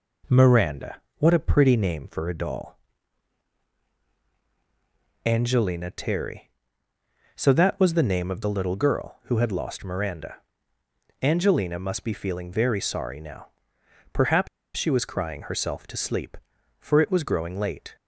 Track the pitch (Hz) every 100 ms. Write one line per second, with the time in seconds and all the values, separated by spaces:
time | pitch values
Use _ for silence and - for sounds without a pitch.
0 | _ _ - 131 131 120 85 71 - -
1 | _ _ 156 170 - - 135 120 95 80
2 | 67 - 82 82 82 58 50 _ _ _
3 | _ _ _ _ _ _ _ _ _ _
4 | _ _ _ _ _ _ _ _ _ _
5 | _ _ 113 117 120 123 98 87 87 -
6 | - 95 58 50 _ _ _ _ _ _
7 | _ _ _ - - 135 180 - 185 165
8 | 123 92 90 95 107 101 92 98 143 101
9 | - - - 113 117 90 64 - 98 92
10 | 101 82 - - _ _ _ _ _ _
11 | _ _ 135 170 196 147 90 87 95 95
12 | - 107 98 90 90 92 123 104 - 85
13 | 62 71 78 71 - _ _ _ _ _
14 | _ - 131 170 - _ _ - - 131
15 | - - 80 73 - - - 73 - -
16 | - 110 - - _ _ _ _ - 147
17 | 156 185 147 90 85 95 101 78 - -